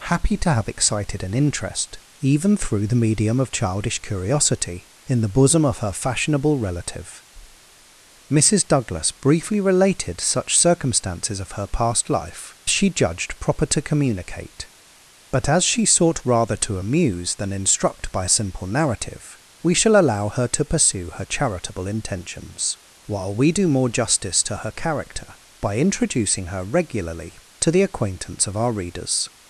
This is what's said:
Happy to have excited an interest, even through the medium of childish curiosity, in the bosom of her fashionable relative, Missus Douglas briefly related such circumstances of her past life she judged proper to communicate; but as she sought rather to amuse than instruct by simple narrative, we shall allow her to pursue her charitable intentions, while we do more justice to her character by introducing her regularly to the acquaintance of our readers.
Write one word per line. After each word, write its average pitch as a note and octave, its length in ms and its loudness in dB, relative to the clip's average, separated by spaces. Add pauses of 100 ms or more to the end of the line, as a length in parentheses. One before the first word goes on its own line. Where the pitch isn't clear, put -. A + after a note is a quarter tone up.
Happy F3 300 2
to F#3 160 0
have A2+ 160 2
excited - 560 -2
an F#2 100 -4
interest, - 640 -2 (200)
even D3+ 380 4
through G#2 300 -2
the A2+ 80 0
medium A2 440 2
of C3+ 120 0
childish G#2+ 480 -2
curiosity, G2 880 -2 (160)
in B2 160 2
the G#2+ 80 0
bosom C#3 340 6
of C3+ 140 2
her G2+ 160 -4
fashionable D3 640 0
relative, F2+ 680 -8 (1040)
Missus D#3 360 4
Douglas A2+ 480 0
briefly E3+ 500 0
related F#3 580 2
such - 380 0
circumstances G#2+ 840 0
of F#2+ 120 -10
her G2+ 160 -6
past - 420 0
life - 460 -4 (140)
she - 200 2
judged F2 500 -2
proper - 260 0
to - 160 0
communicate; - 880 -2 (640)
but C3 180 0
as E3+ 140 4
she - 200 0
sought E3+ 400 4
rather A#2 340 2
to F#2+ 220 -2
amuse G2+ 600 0
than G2 160 -4
instruct - 580 0
by F#2+ 180 -2
simple F#2+ 400 -2
narrative, - 720 -4 (240)
we E3+ 100 4
shall G#3+ 260 6
allow G#2+ 300 2
her B2 160 0
to - 180 -2
pursue F#2+ 520 0
her G2 100 -8
charitable F#2 600 -4
intentions, F#2 920 -8 (300)
while G2+ 260 -4
we C#3 180 4
do F#3+ 160 2
more C3 220 2
justice - 540 0
to G2+ 140 -6
her A2 140 -8
character - 640 -6 (240)
by G#2 180 -2
introducing C3 680 0
her F#2 160 -8
regularly F#2 760 -4 (200)
to E3 120 2
the F3+ 100 4
acquaintance - 640 -2
of G2 100 -8
our A#2 160 0
readers. F2 560 -6 (220)